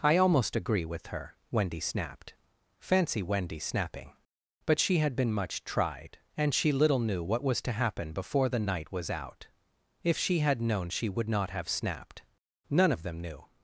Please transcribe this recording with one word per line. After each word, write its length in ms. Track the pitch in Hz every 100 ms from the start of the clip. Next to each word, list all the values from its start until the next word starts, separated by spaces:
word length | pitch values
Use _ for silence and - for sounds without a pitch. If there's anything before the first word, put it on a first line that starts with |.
"I 140 | 151 170
almost 380 | 185 156 -
agree 300 | - 90 104
with 220 | 80 82 -
her," 280 | 78 71 _ _
Wendy 280 | 117 92 80
snapped. 540 | - 101 78 - - - _ _ _ _
Fancy 420 | - 190 165 110
Wendy 380 | 90 101 87 80
snapping! 540 | - 110 87 - 71 - _ _ _ _
But 140 | - 156
she 180 | - 175
had 180 | 151
been 160 | 123 123
much 320 | 107 92 -
tried, 540 | - - 85 67 - - _
and 200 | - 151
she 160 | - 156
little 260 | 139 151 131
knew 260 | 113 92
what 200 | 85 117
was 180 | 135 120
to 80 | -
happen 400 | 107 117 - 80
before 380 | 80 - 143 131
the 100 | 123
night 320 | 104 87 78
was 200 | 92 85
out. 360 | 82 67 - - _ _ _ _ _
If 140 | 175 160
she 220 | - 175
had 200 | 151 127
known 300 | 117 104 87
she 200 | - 110
would 200 | 95 107
not 220 | 107 95
have 180 | 95 -
snapped. 540 | - 98 80 - - _ _ _ _ _
None 220 | 143 185
of 120 | 104
them 180 | 87 82
knew. 260 | 85 71 - _